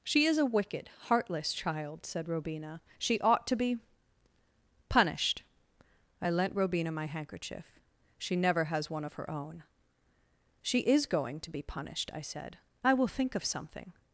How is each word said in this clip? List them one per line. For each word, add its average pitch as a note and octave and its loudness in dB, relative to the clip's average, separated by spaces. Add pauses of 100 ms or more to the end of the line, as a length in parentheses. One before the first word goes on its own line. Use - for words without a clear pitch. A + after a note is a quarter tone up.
"She D4 4
is D#4+ 6
a D4+ 6
wicked, G#3 0 (140)
heartless F3 0
child," D#3 -4
said E3 -6
Robina; D#3 -6 (160)
"she - 0
ought - 4
to C4 2
be B3 0 (1120)
punished." - 2 (760)
I F3 0
lent F3+ 0
Robina F3 0
my D#3 -4
handkerchief; - -10 (380)
she - -2
never F3+ 4
has D#3 -2
one D3+ -6
of D3+ -8
her - -8
own. D#3 -8 (1000)
"She - 2
is C#4+ 6
going D3 -2
to - -14
be D3 -6
punished," - -8
I D#3 -8
said; - -12 (240)
"I C4+ 6
will B3+ 4
think C4 -2
of - -2
something." - -8 (220)